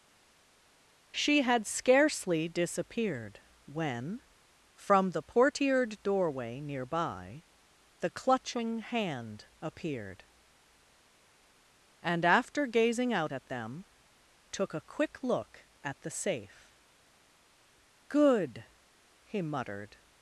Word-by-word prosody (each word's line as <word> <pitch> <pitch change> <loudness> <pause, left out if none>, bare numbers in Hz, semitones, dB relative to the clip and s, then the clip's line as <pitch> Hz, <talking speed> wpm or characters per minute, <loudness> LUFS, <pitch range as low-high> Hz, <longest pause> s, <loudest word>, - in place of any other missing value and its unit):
She 295 -1 +5
had 240 -4 +3
scarcely 225 - +4
disappeared 175 - -3 0.3
when, 150 - -5 0.5
from 190 -2 +4
the 165 -3 -4
portiered 255 -3 +3
doorway 150 - -1
nearby, 145 - -6 0.6
the - - -1
Clutching 240 -3 0
Hand 150 - -5 0.2
appeared, 140 - -8 1.8
and, 170 +1 0
after 260 +10 +5
gazing 235 +1 +2
out 155 -7 0
at 130 -1 -8
them, 130 - -9 0.7
took 195 -3 -3
a 155 - -5
quick 300 - -4
look 255 - -3 0.2
at - - -7
the - - -9
safe. - - -6 1.3
"Good!" 215 - +4 0.6
he 205 -4 -5
muttered. 110 -9 -7
175 Hz, 90 wpm, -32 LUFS, -, 1.8 s, She